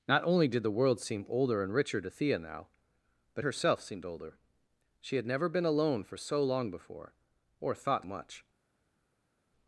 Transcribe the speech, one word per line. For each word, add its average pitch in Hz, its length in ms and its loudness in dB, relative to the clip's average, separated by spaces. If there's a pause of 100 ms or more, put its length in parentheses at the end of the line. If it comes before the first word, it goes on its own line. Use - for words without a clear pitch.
Not 143 160 4
only 170 240 4
did 120 160 0
the 107 80 2
world 123 280 4
seem 104 300 -6
older 120 340 2
and 95 100 -2
richer 123 280 0
to 90 80 -8
Thea 127 320 0
now, 80 280 -10 (680)
but - 120 -4
herself 139 400 2
seemed 92 240 -12
older. 80 340 -10 (640)
She - 160 -4
had 117 100 -2
never 139 220 -2
been 170 180 0
alone 147 380 2
for - 120 -12
so 147 260 0
long 131 280 0
before, 82 440 -12 (460)
or 135 140 -2
thought 127 320 -2
much. 90 420 -10 (1200)